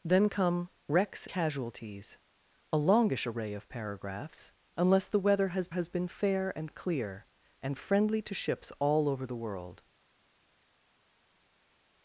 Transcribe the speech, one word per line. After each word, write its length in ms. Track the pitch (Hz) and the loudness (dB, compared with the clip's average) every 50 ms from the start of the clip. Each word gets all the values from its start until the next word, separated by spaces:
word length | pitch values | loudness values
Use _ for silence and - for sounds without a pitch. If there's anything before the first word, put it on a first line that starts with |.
| _ | _
Then 260 | 160 180 190 208 208 | 4 4 6 4 4
come 400 | - 202 190 175 175 175 175 - _ _ _ | 2 2 2 2 2 0 -4 -6 _ _ _
"Wrecks 400 | - 143 170 208 202 - - - | 2 2 2 2 2 -4 -12 -12
Casualties", 920 | - - 180 165 156 139 139 123 117 - - 117 107 101 101 95 - - _ _ _ _ _ _ _ _ _ _ _ | -6 -2 0 0 0 0 -2 -6 -6 -8 -10 -10 -10 -10 -10 -12 -14 -18 _ _ _ _ _ _ _ _ _ _ _
a 60 | - | 0
longish 500 | 151 147 165 202 233 233 202 139 - - | 2 4 6 6 6 6 4 2 0 -2
array 280 | 123 110 117 110 107 104 | -2 -2 -2 -4 -2 -4
of 160 | 101 - _ | -6 -8 _
paragraphs, 840 | - 120 110 104 101 98 - 98 95 101 131 160 - - - - _ _ _ _ _ | -8 -6 -4 -4 -6 -6 -6 -6 -6 -6 -8 -10 -12 -16 -18 -18 _ _ _ _ _
unless 320 | - 180 185 190 190 - | 2 4 6 4 4 2
the 140 | - - 202 | 2 -2 2
weather 280 | 180 202 202 196 196 185 | 4 4 4 4 2 0
has 200 | 170 190 175 - | 0 -4 -4 -2
has 200 | 170 185 170 - | -4 -4 -4 -2
been 180 | - 175 180 175 | -4 -4 -4 -4
fair 480 | - - - 196 190 190 190 190 - | -4 -2 0 0 0 0 -2 -4 -4
and 180 | 165 156 156 - | -6 -8 -8 -10
clear, 520 | - - 185 170 139 113 101 95 98 - _ _ _ _ _ _ _ | -6 -4 -2 0 0 -2 -4 -6 -10 -14 _ _ _ _ _ _ _
and 160 | - 139 139 - | -4 -4 -4 -4
friendly 440 | - - 196 202 214 214 220 220 | 0 2 4 4 4 2 0 -2
to 120 | 214 - 190 | -2 -4 -6
ships 380 | - - - 127 - - - - _ | -4 -2 -2 -2 -4 -6 -16 -4 _
all 300 | 143 143 151 156 151 147 | 2 2 4 4 2 2
over 160 | 139 131 131 | 0 -2 -4
the 100 | 120 127 | -6 -6
world. 460 | 117 117 107 101 92 90 92 98 - _ _ _ _ _ _ _ _ _ _ _ _ _ _ _ _ _ _ _ _ _ _ _ _ _ _ _ _ _ _ _ _ _ _ _ _ _ _ _ _ _ _ _ _ | -6 -4 -6 -6 -6 -8 -10 -14 -16 _ _ _ _ _ _ _ _ _ _ _ _ _ _ _ _ _ _ _ _ _ _ _ _ _ _ _ _ _ _ _ _ _ _ _ _ _ _ _ _ _ _ _ _